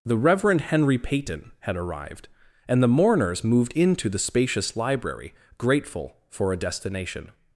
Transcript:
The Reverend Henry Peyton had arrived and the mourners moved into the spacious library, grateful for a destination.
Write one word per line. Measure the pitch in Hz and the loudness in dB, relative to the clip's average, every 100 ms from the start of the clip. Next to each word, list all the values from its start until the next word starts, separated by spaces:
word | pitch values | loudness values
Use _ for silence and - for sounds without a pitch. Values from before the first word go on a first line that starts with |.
The | 113 113 | 0 2
Reverend | 147 190 208 170 | 4 4 2 0
Henry | - 156 143 127 | 0 2 2 0
Peyton | - 139 139 78 - - | 0 -4 -4 -10 -12 -12
had | - 87 | -8 -6
arrived | 87 76 73 - - _ - _ - | -6 -8 -12 -16 -20 _ -20 _ 0
and | 127 | 4
the | 123 | 6
mourners | 127 208 208 92 90 | 6 4 4 0 -2
moved | 113 120 120 | 2 2 2
into | 156 180 180 107 | 2 2 2 -2
the | 98 | -2
spacious | - 120 127 104 - | 0 0 0 -2 -4
library, | 110 120 135 92 60 - _ _ _ | -4 -4 -4 -4 -10 -14 _ _ _
grateful | 120 143 - 87 67 _ _ | 0 0 0 -10 -10 _ _
for | - 95 | -4 -2
a | 92 | 0
destination. | 92 - 98 95 90 - 76 _ _ | -4 -6 -6 -6 -8 -10 -14 _ _